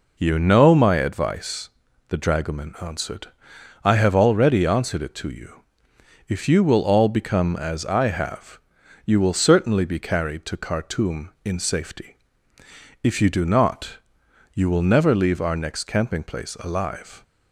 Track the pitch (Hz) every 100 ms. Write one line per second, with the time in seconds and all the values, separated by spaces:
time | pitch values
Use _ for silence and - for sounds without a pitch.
0 | _ _ 82 80 87 107 147 160 113 85
1 | 67 - 60 - - - - _ _ _
2 | _ 82 85 78 78 73 76 - 87 78
3 | - 71 - _ - - - _ 101 110
4 | 107 95 113 107 139 113 85 113 127 80
5 | 69 - 76 58 60 - _ _ _ _
6 | _ _ _ 98 - 180 180 113 - 101
7 | 110 110 - 101 87 87 78 80 - 107
8 | 127 85 76 - - - _ _ _ -
9 | - 104 95 87 - 180 120 101 90 85
10 | - 87 80 80 - 98 - 82 - -
11 | 101 80 76 _ 104 90 - 85 73 -
12 | - _ _ _ _ _ - - - _
13 | 120 - 101 92 85 117 113 - - -
14 | _ _ _ _ _ - 92 87 87 123
15 | 160 107 90 85 85 82 78 - - 107
16 | 117 82 - - - - 87 92 87 -
17 | - - _ _ _